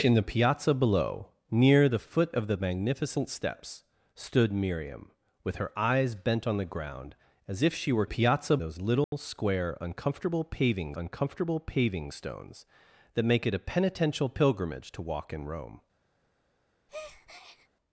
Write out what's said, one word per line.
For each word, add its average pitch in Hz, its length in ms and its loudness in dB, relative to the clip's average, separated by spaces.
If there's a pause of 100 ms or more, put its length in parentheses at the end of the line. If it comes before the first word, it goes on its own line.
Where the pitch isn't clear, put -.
In 120 120 6
the 107 80 6
piazza 123 500 2
below, 98 560 2 (220)
near 135 360 8
the 117 120 2
foot - 340 -2
of 107 140 -2
the 104 100 0
magnificent 101 720 -2
steps, - 540 -8 (300)
stood 117 360 2
Miriam, 82 600 -4 (320)
with 95 120 -4
her - 220 -6
eyes 120 380 2
bent 117 320 0
on 107 80 0
the 101 80 -2
ground, 73 520 -10 (300)
as 98 160 -4
if 160 120 2
she - 180 -4
were 107 140 2
piazza 127 520 2
those 80 200 -8
little, 123 380 0
square, 92 640 -4
uncomfortable 160 640 -4
paving 92 500 -2
uncomfortable 156 640 -4
paving 92 500 -2
stones, 50 540 -14 (520)
that 113 100 0
make 117 200 2
it 107 80 2
a 95 40 -2
penitential 170 720 -2
pilgrimage 98 600 0
to - 100 -12
walk 78 320 -6
in 76 100 -8
Rome. 71 380 -10 (2000)